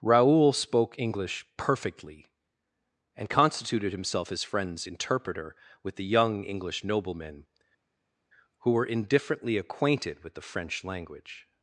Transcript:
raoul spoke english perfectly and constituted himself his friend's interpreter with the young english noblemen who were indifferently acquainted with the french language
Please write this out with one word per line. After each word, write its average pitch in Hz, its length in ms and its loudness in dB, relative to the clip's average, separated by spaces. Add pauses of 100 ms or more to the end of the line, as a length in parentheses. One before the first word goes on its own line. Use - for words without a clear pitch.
raoul 135 480 8
spoke 117 460 0
english 101 480 -4 (120)
perfectly 78 680 -4 (920)
and 110 120 -8
constituted 117 640 2
himself 92 380 -4
his 90 160 -6
friend's 92 460 -4
interpreter 85 720 -6 (280)
with 95 140 -6
the 98 80 -6
young 110 380 4
english 95 400 -8
noblemen 85 640 -6 (1160)
who 123 100 2
were 117 140 2
indifferently 117 720 0
acquainted 98 680 -2
with 82 100 -14
the 80 80 -14
french - 420 -8
language 90 640 -10 (160)